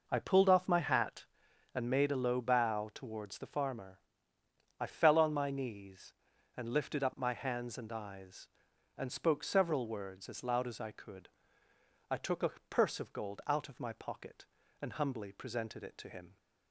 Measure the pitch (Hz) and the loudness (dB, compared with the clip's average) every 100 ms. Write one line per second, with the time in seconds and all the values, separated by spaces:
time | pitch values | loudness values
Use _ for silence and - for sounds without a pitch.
0 | _ 123 - 190 196 185 - 175 139 127 | _ -2 4 6 8 6 6 2 4 2
1 | 104 - - _ _ _ _ 131 120 131 | 2 -6 -20 _ _ _ _ -4 0 2
2 | 143 135 123 123 120 123 117 107 107 - | 2 2 2 0 2 4 4 0 -4 -8
3 | 110 110 104 - 131 147 139 120 95 - | -8 -8 -8 -10 -6 -2 -2 -4 -12 -18
4 | _ _ _ _ _ _ _ _ 120 - | _ _ _ _ _ _ _ _ -8 6
5 | 160 160 156 151 143 135 127 101 98 95 | 8 8 4 2 -2 -2 -4 -6 -12 -16
6 | - _ _ _ _ - 117 131 - 143 | -20 _ _ _ _ -8 0 0 0 0
7 | 135 - 123 123 135 123 123 113 110 113 | -2 0 -4 -2 -2 -2 -4 -8 -6 -8
8 | 104 98 95 - - _ _ _ _ - | -8 -10 -14 -16 -20 _ _ _ _ -6
9 | 131 - 170 147 - 196 170 147 113 107 | -6 0 2 2 2 2 4 0 -2 -4
10 | 98 95 - 107 123 123 123 113 110 - | -6 -10 -12 -8 0 0 0 -6 -10 -10
11 | - 95 87 _ _ _ _ _ _ _ | -14 -14 -16 _ _ _ _ _ _ _
12 | _ 131 - 170 160 - _ - 196 - | _ -6 -2 -2 -2 -4 _ 2 2 0
13 | 123 - 101 101 - 147 - 127 123 113 | -8 -6 -6 -6 -2 -2 -2 -8 -8 -6
14 | - 113 - - - _ _ _ 135 - | -8 -8 -12 -16 -20 _ _ _ -10 -2
15 | 143 117 101 - 131 117 113 - 98 - | -4 -2 -8 -10 -6 -4 -4 -8 -12 -12
16 | 98 92 90 98 _ _ _ | -12 -12 -14 -20 _ _ _